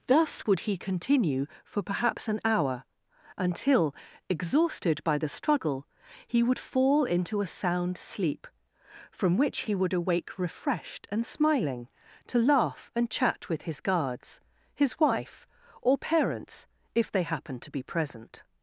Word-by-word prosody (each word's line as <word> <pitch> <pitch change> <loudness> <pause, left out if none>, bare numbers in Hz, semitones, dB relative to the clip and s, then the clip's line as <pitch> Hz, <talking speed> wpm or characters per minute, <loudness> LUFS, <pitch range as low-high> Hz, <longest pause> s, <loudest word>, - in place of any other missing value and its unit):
Thus 305 +4 +4
would 195 -5 +4
he 205 -3 -2
continue 180 - +1 0.2
for 205 - -4
perhaps 225 +4 -1
an 215 0 -1
hour, 135 - +1 0.5
until, 180 - +2 0.3
exhausted 180 - +1
by 155 -3 +2
the 155 0 -2
struggle, 155 - +1 0.4
he 235 -1 +3
would 255 +2 +2
fall 270 +3 +3
into 180 +2 0
a 200 - -2
sound 180 +1 0
sleep, 170 -8 -1 0.6
from 180 0 +1
which 285 +1 +2
he 210 - -1
would 185 -1 0
awake 175 +1 -1
refreshed 180 -2 -4
and 225 +3 0
smiling, 215 - +1 0.4
to 245 - +2
laugh 260 +1 +2
and 235 0 0
chat 250 - 0
with 165 -3 -3
his 155 -3 -4
guards, 150 -10 -1 0.3
his 285 0 +2
wife 310 - +1 0.3
or 260 +3 +4
parents, 325 +2 0 0.3
if 230 -1 +2
they 190 -3 +2
happened 145 -6 -5
to - - -9
be 140 - -5
present. 145 -9 -5
185 Hz, 145 wpm, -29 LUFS, 160-245 Hz, 0.6 s, Thus